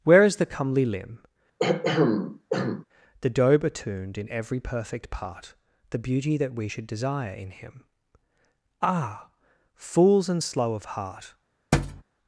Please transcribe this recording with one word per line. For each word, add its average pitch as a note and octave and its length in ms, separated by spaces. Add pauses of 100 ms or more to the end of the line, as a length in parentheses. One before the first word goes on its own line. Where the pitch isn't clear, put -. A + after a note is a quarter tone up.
"Where F3 200
is G#3 140
the F3 100
comely C3+ 360
limb, A2 360 (2000)
The C3 80
dobe C3+ 340
attuned G2 520
in G#2 140
every A#2+ 300
perfect A#2+ 500
part, - 460 (340)
The B2+ 80
beauty C3+ 400
that C3 160
we A2 140
should A2 200
desire A#2+ 480
in F#2+ 180
him?" - 340 (960)
Ah! D#3+ 480 (440)
Fools F#3+ 540
and F3 160
slow A#2+ 320
of G#2+ 120 (120)
heart! F#2+ 380 (920)